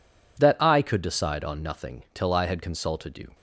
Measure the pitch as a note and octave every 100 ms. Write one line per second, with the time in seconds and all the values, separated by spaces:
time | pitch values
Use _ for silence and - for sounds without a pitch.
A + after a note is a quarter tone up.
0 | _ _ _ - C#3+ - D#3+ D3 - G#2
1 | E2+ - E2+ D2 C#2+ D2 D#2 D2 C2+ B1
2 | - - F#2+ F2+ F2 F2 F2 E2 E2 D#2+
3 | D2 C2 A1+ G1+